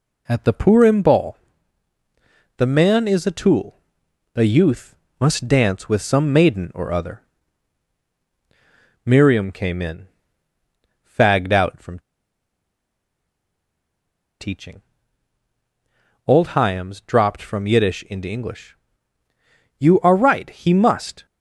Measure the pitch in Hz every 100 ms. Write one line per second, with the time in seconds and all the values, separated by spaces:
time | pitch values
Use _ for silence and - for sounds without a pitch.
0 | _ _ - 120 - - - 226 226 214
1 | 165 113 85 - _ _ _ _ _ _
2 | _ _ _ _ _ _ 127 143 180 220
3 | 220 196 196 - 202 123 - _ _ _
4 | _ _ _ - 110 120 190 117 - _
5 | _ _ 139 - 120 135 107 95 - 107
6 | - 135 151 139 170 98 85 - 87 87
7 | 85 - _ _ _ _ _ _ _ _
8 | _ _ _ _ _ _ _ _ _ _
9 | 120 127 143 117 98 - 92 87 85 82
10 | 95 _ _ _ _ _ _ _ _ _
11 | _ - 107 98 92 98 90 - - 87
12 | _ _ _ _ _ _ _ _ _ _
13 | _ _ _ _ _ _ _ _ _ _
14 | _ _ _ _ 104 95 - 98 _ _
15 | _ _ _ _ _ _ _ _ _ _
16 | _ _ - 143 170 147 110 92 92 98
17 | - 120 104 - - 104 101 113 101 -
18 | - 95 90 113 110 - - _ _ _
19 | _ _ _ _ _ _ _ _ 147 185
20 | 175 185 269 139 - - 175 185 220 107
21 | - - _ _